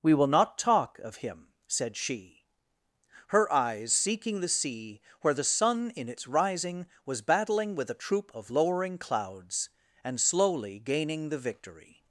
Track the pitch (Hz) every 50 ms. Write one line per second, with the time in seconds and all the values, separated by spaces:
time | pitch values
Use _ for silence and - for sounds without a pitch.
0 | - 160 156 139 143 139 143 156 208 - - - - 233 226 190 127 - _ -
1 | - 110 - - - 113 90 80 - _ _ _ _ _ - - 127 117 101 -
2 | - - 135 107 92 90 _ _ _ _ _ _ _ _ _ _ _ _ _ _
3 | _ _ _ - - - - 208 214 - 151 139 123 117 110 104 113 117 - -
4 | - 190 226 214 - 226 208 196 180 175 - - - 143 120 113 110 110 104 -
5 | _ - - _ - 156 143 135 135 - - - 214 233 240 233 240 233 - 156
6 | 123 117 120 - - - 131 151 180 196 185 170 185 175 175 180 175 _ _ _
7 | _ 139 135 113 107 - 160 196 214 226 208 214 214 208 196 151 127 - 160 -
8 | - - 196 202 - - - 113 104 - 120 143 160 175 180 180 185 185 185 175
9 | - - 131 110 104 95 95 95 90 90 - - - - _ _ _ _ _ _
10 | _ 127 127 117 - - - 175 196 196 175 139 104 101 98 104 110 135 139 151
11 | 156 151 156 156 156 151 151 139 127 123 107 _ - 95 82 80 73 - - _
12 | _ _